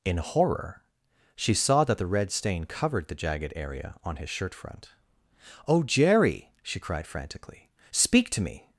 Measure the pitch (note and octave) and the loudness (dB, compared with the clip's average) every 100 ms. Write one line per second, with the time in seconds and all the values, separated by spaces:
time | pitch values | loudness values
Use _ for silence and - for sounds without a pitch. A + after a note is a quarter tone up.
0 | F#2+ F2 - D3+ E3+ - - - _ _ | 0 -2 0 2 2 0 -6 -14 _ _
1 | _ _ _ - - G#2+ - C#3 C#3+ G#2 | _ _ _ -4 0 2 4 4 4 0
2 | F2+ G2+ G2 - G#2+ F2 D#2+ - D#3 A#2+ | 0 0 0 -2 -2 -2 -4 -4 -2 -2
3 | D2+ E2+ E2 D2+ D2+ D#2 C#2+ C2+ - - | -4 -6 -4 -4 -6 -6 -8 -8 -10 -10
4 | F2+ D2+ D2+ - F#2 - - - - _ | -8 -8 -8 -6 -6 -8 -16 -16 -20 _
5 | _ _ _ _ - - - E3+ C#3 - | _ _ _ _ -20 -12 2 2 4 4
6 | D#3+ A3 C#3+ - - _ - F2 - D#2 | 6 6 4 2 -12 _ -10 -10 -4 -6
7 | D2 - C2+ - - - _ _ _ - | -4 -10 -10 -14 -16 -20 _ _ _ 0
8 | - A#3+ A#3+ - F2 - _ | 4 4 4 -2 -4 -6 _